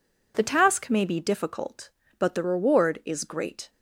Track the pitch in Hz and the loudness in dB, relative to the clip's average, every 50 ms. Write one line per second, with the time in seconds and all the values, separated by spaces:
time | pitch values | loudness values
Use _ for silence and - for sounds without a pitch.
0 | _ _ _ _ _ _ _ - 220 226 269 320 370 392 381 - - - 226 208 | _ _ _ _ _ _ _ -4 -2 0 2 4 4 4 2 0 -2 0 0 0
1 | 196 180 175 170 - - 202 - - 160 - - - - - - - - _ _ | 0 0 -2 -2 0 -2 -2 -2 -4 -8 -6 -8 -10 -10 -10 -16 -20 -20 _ _
2 | _ _ _ _ 185 175 - 175 170 180 180 180 185 262 302 233 170 165 156 - | _ _ _ _ -2 0 0 -2 -2 0 0 2 2 4 6 6 4 4 0 -4
3 | _ - 160 151 - _ - 160 - 87 - - - - _ _ | _ -8 -6 -6 -8 _ -6 -6 -6 -6 -8 -14 -20 -20 _ _